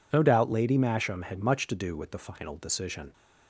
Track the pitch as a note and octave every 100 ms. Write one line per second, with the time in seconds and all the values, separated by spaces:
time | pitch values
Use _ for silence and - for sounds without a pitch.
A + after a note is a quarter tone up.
0 | _ D3 D3+ A#2 - A2+ A#2 C3+ B2+ A2+
1 | - F2+ F2 F#2+ A2 C3+ - F#2+ F#2 D#2
2 | D#2 F2 - - D#2+ D2+ - - F#2 -
3 | - _ _ _